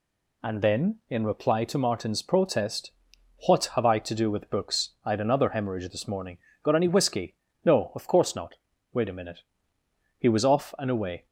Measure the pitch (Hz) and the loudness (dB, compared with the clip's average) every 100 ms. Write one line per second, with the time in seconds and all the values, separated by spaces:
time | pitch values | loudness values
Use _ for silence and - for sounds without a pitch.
0 | _ _ _ _ 117 107 104 107 185 220 | _ _ _ _ -8 0 2 2 0 -2
1 | _ 120 107 101 - 113 117 147 123 117 | _ -4 -2 -2 0 0 -2 -2 -2 -2
2 | 113 104 - 185 190 - 101 - - _ | -4 -6 0 0 2 -2 -4 -6 -12 _
3 | _ _ _ _ - 175 - - 117 110 | _ _ _ _ 2 2 2 2 2 2
4 | - 110 110 104 - 104 - - - _ | -2 0 0 0 -4 -6 -4 -6 -6 _
5 | - 104 107 135 120 110 101 92 92 - | -4 -2 0 2 2 0 -4 -6 -8 -10
6 | - 98 92 90 _ _ 151 156 175 190 | -8 -8 -8 -16 _ _ 0 2 4 2
7 | - 104 87 _ _ _ 170 131 92 - | 2 -2 -8 _ _ _ 2 4 2 -10
8 | - 180 - - 85 - _ _ _ 123 | 2 2 2 -4 -12 -18 _ _ _ -4
9 | 104 92 87 85 _ _ _ _ _ _ | -4 -6 -14 -16 _ _ _ _ _ _
10 | _ _ 123 110 123 143 - - 131 120 | _ _ 2 4 4 2 0 -8 -4 -2
11 | 95 87 _ | -4 -8 _